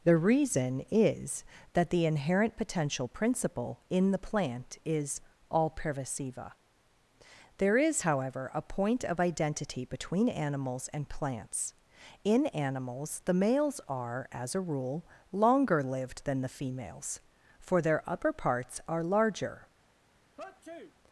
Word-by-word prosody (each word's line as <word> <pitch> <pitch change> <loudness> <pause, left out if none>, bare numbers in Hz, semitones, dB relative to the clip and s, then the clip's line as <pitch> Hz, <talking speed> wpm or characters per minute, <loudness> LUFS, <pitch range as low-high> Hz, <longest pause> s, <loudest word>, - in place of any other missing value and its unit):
The 170 0 +8
reason 165 - +3
is 220 +2 +3 0.3
that 175 -2 +3
the 175 -2 +4
inherent 175 +8 +2
potential 150 - -1
principle 215 - -1
in 185 +3 +4
the 190 - +2
plant 130 - -3
is 150 -2 -2 0.3
all 160 -1 +2
pervasiva 135 -3 -5 1.1
There 200 +4 +5
is, 310 +3 +4
however, 130 -5 0
a 155 - -2
point 210 +9 0
of 175 +1 -2
identity 150 -6 -1
between 170 - 0
animals 140 - -3
and 150 -2 -6
plants. 130 - -3 0.5
In 235 +9 +5
animals 135 - -4
the 185 - +2
males 260 +10 +3
are, 125 -1 -5
as 125 +1 -5
a 190 - 0
rule, 145 -1 -4 0.2
longer 225 - +5
lived 130 -1 -5
than 135 -2 0
the 130 - -3
females. 130 - -7 0.4
For 180 -1 +3
their 160 -2 +2
upper 305 - 0
parts 125 - -2
are 165 +1 -1
larger 205 +3 +1
155 Hz, 125 wpm, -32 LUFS, 130-195 Hz, 1.1 s, The